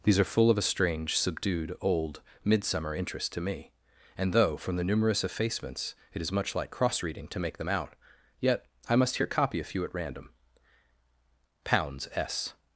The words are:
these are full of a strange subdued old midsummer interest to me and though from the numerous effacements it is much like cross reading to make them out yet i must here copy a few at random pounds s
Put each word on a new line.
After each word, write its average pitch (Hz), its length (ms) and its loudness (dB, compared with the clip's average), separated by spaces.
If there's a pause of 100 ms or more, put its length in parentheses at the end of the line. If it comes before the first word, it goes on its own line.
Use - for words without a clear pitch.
these 98 160 6
are 98 60 6
full 117 240 6
of 110 80 6
a 98 60 0
strange 80 540 0
subdued 85 640 -2
old 82 400 0 (240)
midsummer 92 500 2
interest - 380 -4
to 85 80 -4
me 90 320 -6 (440)
and 95 140 0
though 101 240 4
from 90 220 -2
the 87 80 0
numerous 107 400 2
effacements - 720 -6 (180)
it 85 80 -4
is 80 80 -4
much 98 240 -2
like 82 160 -2
cross - 320 0
reading 80 280 -6
to - 100 -6
make 87 180 -2
them 82 120 -4
out 90 260 -2 (440)
yet 127 280 0 (240)
i 120 40 4
must 127 220 4
here 87 100 0
copy 135 320 0
a 78 60 -4
few 90 200 -4
at 78 100 -8
random 76 380 -6 (1300)
pounds 71 500 0
s - 380 -4 (220)